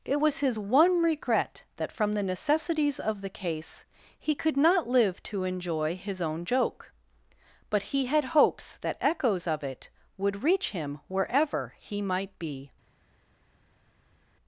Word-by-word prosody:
It 285 +2 0
was 300 -1 +2
his 260 -6 +1
one 310 - +5
regret 325 -3 0
that - - -4
from 210 -2 -1
the 205 -1 0
necessities 295 - 0
of 215 -2 -2
the 195 - -5
case 160 -5 -6 0.3
he 305 - 0
could 315 0 -1
not 330 +3 +5
live 235 -7 +3
to 200 -3 -4
enjoy 175 -3 -2
his 190 -1 -6
own 160 +1 -2
joke; 250 +7 -1 0.8
but 210 -2 +2
he 275 +6 0
had 300 +3 +2
hopes 305 +2 +3
that - - -4
echoes 220 - +1
of 155 -2 -1
it 135 -2 -7 0.3
would 200 +2 -1
reach 365 +6 +3
him 150 -5 -5
wherever 250 +11 0
he 205 -1 -6
might 195 0 -2
be. 140 -4 -7
210 Hz, 150 wpm, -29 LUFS, 185-290 Hz, 0.8 s, one